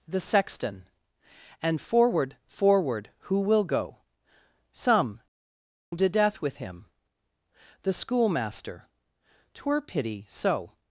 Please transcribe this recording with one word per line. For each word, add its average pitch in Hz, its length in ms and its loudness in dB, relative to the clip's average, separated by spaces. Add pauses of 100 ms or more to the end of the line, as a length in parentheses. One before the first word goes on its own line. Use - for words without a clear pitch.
The 180 120 -2
Sexton. 113 680 -2 (720)
And 160 180 -2
forward, 208 580 2 (100)
forward, 170 600 2 (100)
who 196 200 -2
will 208 240 2
go? 117 360 -2 (720)
Some. 151 500 0 (760)
To 185 140 2
death 208 320 0
with 143 160 -4
him! 95 280 -10 (1000)
The 190 100 -2
Schoolmaster. 143 920 -2 (680)
'Twere 285 280 -2
pity, 110 460 -4
so! 120 460 -4 (160)